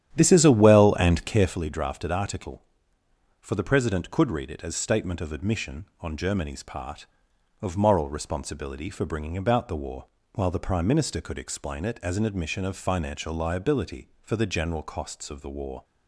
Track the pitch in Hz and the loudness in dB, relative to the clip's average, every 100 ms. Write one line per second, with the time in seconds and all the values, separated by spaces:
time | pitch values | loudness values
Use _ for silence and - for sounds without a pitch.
0 | _ - 165 185 160 113 107 107 104 - | _ 2 6 8 8 10 10 10 10 6
1 | 90 85 - 110 90 95 78 76 71 - | 4 4 2 2 2 0 -6 -4 -6 -4
2 | 80 87 101 - - 65 _ _ _ _ | -4 -4 -4 -8 -12 -16 _ _ _ _
3 | _ _ _ _ - 104 - 139 120 95 | _ _ _ _ -6 -4 2 2 2 -2
4 | 82 - 143 78 67 78 85 - - 110 | -2 0 0 0 -8 -10 -8 -8 0 0
5 | 90 85 78 73 95 110 - 69 92 _ | 0 -6 -6 -6 -4 -4 -4 -12 -16 _
6 | 82 78 90 101 73 67 - 71 67 76 | -10 -4 -2 -2 -4 -10 -12 -12 -10 -14
7 | - _ _ _ _ _ 104 87 104 92 | -18 _ _ _ _ _ -8 2 4 4
8 | 71 73 - 76 - 71 69 69 82 - | 0 -6 -6 -8 -6 -10 -10 -8 -10 -6
9 | 90 78 78 90 95 120 - 80 67 65 | -6 -4 -6 -4 0 0 -2 -8 -8 -12
10 | - _ _ - 90 85 - 92 90 156 | -16 _ _ -2 -2 -2 -2 -2 2 0
11 | 135 82 - 71 - - 73 71 95 - | 0 -6 -8 -10 -10 -10 -8 -6 -8 -6
12 | 87 95 110 98 80 - 95 92 - 92 | -4 -2 -2 -2 -6 -6 -6 -6 -4 -2
13 | 73 73 - 80 82 90 101 139 - 64 | -4 -8 -8 -4 -4 -2 -2 -2 -4 -10
14 | - _ - 107 107 87 82 80 - - | -18 _ -8 -4 -2 -2 -4 -4 -8 -10
15 | 73 - - 71 71 69 69 64 _ _ | -10 -12 -14 -12 -12 -10 -10 -12 _ _